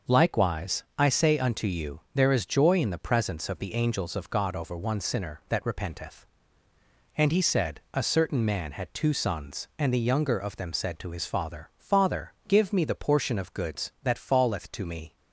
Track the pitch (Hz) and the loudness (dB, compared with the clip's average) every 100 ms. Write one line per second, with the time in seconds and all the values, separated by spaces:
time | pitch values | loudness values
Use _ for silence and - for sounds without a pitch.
0 | - 123 170 - 92 80 90 - _ - | 4 4 4 4 2 2 -4 -6 _ 0
1 | 143 - 156 151 127 113 104 85 76 71 | 2 4 2 4 0 0 -2 -2 -4 -8
2 | _ 139 135 135 - - 156 185 120 87 | _ 2 4 2 2 4 4 4 0 -4
3 | - 120 107 82 - - 98 120 120 110 | 0 0 0 -6 -6 -6 -4 0 0 0
4 | 87 98 - 110 98 87 82 85 104 107 | -4 -6 -2 -2 0 -4 -6 -6 -2 -2
5 | - 117 85 82 _ 110 - - 95 80 | -2 -4 -4 -10 _ -2 -2 -4 -6 -8
6 | - - _ _ _ _ _ _ _ _ | -14 -16 _ _ _ _ _ _ _ _
7 | _ - 151 170 175 120 82 76 _ 131 | _ 0 2 2 2 2 0 -4 _ -4
8 | - 160 160 131 110 98 78 76 90 - | 0 0 2 2 0 0 -4 -8 -8 -2
9 | 151 143 98 80 71 - - - 143 123 | -2 0 -2 -4 -6 -12 -14 -2 0 2
10 | 117 139 143 107 101 - 90 - 92 80 | 2 2 2 0 -2 -6 -6 -4 -4 -4
11 | 90 85 - 98 80 76 76 _ - 196 | -8 -6 -4 -2 -2 -8 -14 _ 0 2
12 | 190 82 - _ - 202 202 190 135 101 | 2 0 -6 _ 2 2 4 0 0 -2
13 | - 147 - 107 92 - 85 76 - _ | 2 2 2 -2 -4 -4 -4 -4 -12 _
14 | 131 120 - 131 123 101 - - 87 82 | -4 -4 2 2 4 0 -6 -6 -6 -6
15 | 80 _ _ | -10 _ _